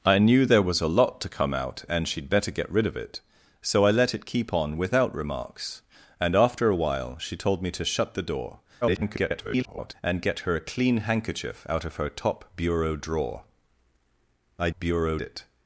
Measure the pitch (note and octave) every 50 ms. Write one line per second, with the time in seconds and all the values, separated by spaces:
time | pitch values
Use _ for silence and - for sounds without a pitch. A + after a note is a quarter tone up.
0 | _ F#2+ G2 G2+ G#2 A2 B2 C3 C3+ B2 B2 G#2+ F#2+ F2+ F2 - E2+ D#2 E2 A2
1 | C3 - - - - - - - D#2 C#2+ C2+ C2 C2 C2 - - - - E2+ E2+
2 | E2 - - E2 C#2+ C#2 G#2 G#2 - - - E2+ C#2+ - - G#2+ A2 F2+ - B1
3 | A1+ - - - _ _ _ _ _ _ _ _ - - - G#2 G2+ G2+ G#2+ A#2
4 | B2 B2 - G#2+ - - - B2 A2+ - - E2+ D#2 D2+ D2+ D#2+ F2+ F#2 B2 C3
5 | B2+ - - C#2+ D2+ D2 C#2 B1+ - - - - - - - - _ _ _ -
6 | - _ _ _ F2 F2 F2 G2 A#2 B2 - - A#2+ A2 F#2+ E2+ D#2+ D2 C#2 C2
7 | B1+ B1 B1+ - - - - F2 - G2+ G2 F2 F#2 F2+ E2 - D#2+ - - -
8 | A2 - - G2 E2+ E2+ D2+ C2+ A#1+ G#1+ - - _ _ _ - A#2+ A#2+ A#2 -
9 | G#2+ G#2 - - F#2+ - E2+ - - - - B2+ B2 - - - B1+ - - -
10 | - F2 F2+ F2+ - G2+ - - - F#2 E2+ D#2+ - - - - B2+ B2+ B2 A2+
11 | G2 A2 A2+ A2 G#2+ - D#2+ - - - - - - - E2 E2 D2+ F2+ - -
12 | D#2 C#2+ - - - A2 - - - - - - E2 E2+ E2+ E2 D#2+ D#2+ D#2 D2
13 | C#2+ D#2 D#2+ D#2+ C#2+ A#1 - A#1 - _ _ _ _ _ _ _ _ _ _ _
14 | _ _ _ _ _ _ _ _ _ _ _ - F2 F2 E2+ - E2+ E2 E2+ E2+
15 | E2 D#2+ D#2+ D#2 - - - - - _ _ _ _